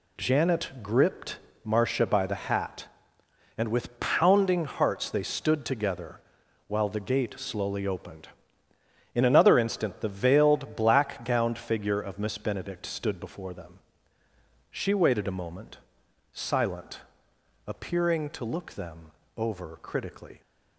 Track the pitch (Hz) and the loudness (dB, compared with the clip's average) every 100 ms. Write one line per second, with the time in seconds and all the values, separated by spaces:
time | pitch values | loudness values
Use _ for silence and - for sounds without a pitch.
0 | _ - - 135 175 170 - 135 101 120 | _ -10 0 2 2 0 -4 -12 0 4
1 | 170 - - - - _ 110 113 117 - | 4 2 -14 -14 -16 _ 0 2 2 2
2 | 110 107 95 95 - 110 101 - - _ | 2 2 2 -4 0 -2 -2 -10 -18 _
3 | _ _ _ _ _ - 113 117 - - | _ _ _ _ _ -4 0 0 -2 -8
4 | - - 175 202 190 180 147 - 135 98 | -4 2 4 6 4 0 -2 0 0 0
5 | - 107 95 - - 156 - 123 101 87 | -4 -4 -4 -4 0 0 -2 -2 -2 -4
6 | 82 - _ _ _ _ _ 107 104 104 | -10 -14 _ _ _ _ _ 0 0 -2
7 | 95 135 120 - - 107 101 98 98 92 | 0 0 0 -6 -8 -4 -2 -2 -2 -4
8 | 92 78 - _ _ _ _ _ _ _ | -8 -16 -20 _ _ _ _ _ _ _
9 | _ 123 127 147 196 143 113 - 104 - | _ 2 6 8 8 6 2 -2 -4 -2
10 | 107 98 123 143 151 147 113 - 110 127 | -6 2 4 6 6 2 -2 0 4 4
11 | 143 - 117 120 117 117 - 113 104 101 | 2 -6 -2 0 0 -2 -2 -2 0 -2
12 | 101 98 104 - 110 101 90 92 - - | -2 -4 -4 -4 -4 -4 -6 -10 -12 -4
13 | 113 92 90 - 92 90 82 - _ _ | -4 -4 -10 -10 -10 -10 -16 -20 _ _
14 | _ _ _ _ _ _ _ - - 202 | _ _ _ _ _ _ _ -6 0 4
15 | 160 113 104 95 85 87 113 - _ _ | 4 4 0 -4 -8 -10 -14 -20 _ _
16 | _ _ _ - - 135 110 87 - - | _ _ _ -12 -2 0 0 -2 -12 -18
17 | - _ _ _ _ _ - - - 175 | -18 _ _ _ _ _ -12 -10 -4 0
18 | 170 165 147 - 120 175 175 - 85 80 | 0 0 -2 -6 -4 -4 -6 -8 -8 -10
19 | 80 _ _ - 113 92 85 82 - 135 | -18 _ _ -4 -4 -4 -10 -12 -6 -4
20 | 92 - - - _ _ _ | -4 -12 -18 -18 _ _ _